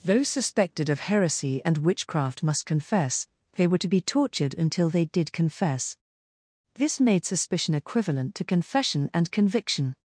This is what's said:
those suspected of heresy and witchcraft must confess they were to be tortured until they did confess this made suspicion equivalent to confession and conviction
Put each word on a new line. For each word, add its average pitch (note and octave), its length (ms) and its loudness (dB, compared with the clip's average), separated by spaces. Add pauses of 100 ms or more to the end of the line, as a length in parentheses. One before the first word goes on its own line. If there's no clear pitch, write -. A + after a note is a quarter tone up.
those G#3+ 240 2
suspected F3+ 600 -2
of C#3+ 120 0
heresy D#3 600 0
and E3 140 2
witchcraft D3+ 640 -2
must D3+ 240 0
confess D#3 640 0 (260)
they F3+ 140 2
were F3 100 2
to F#3 100 -2
be F#3 140 2
tortured G3+ 540 0
until E3 340 0
they E3+ 160 2
did E3 260 -2
confess D#3+ 640 -2 (800)
this - 260 -2
made G#3+ 240 4
suspicion - 520 -2
equivalent D3 600 -2
to - 80 -6
confession F3 720 0
and E3+ 180 0
conviction F#3+ 640 0 (200)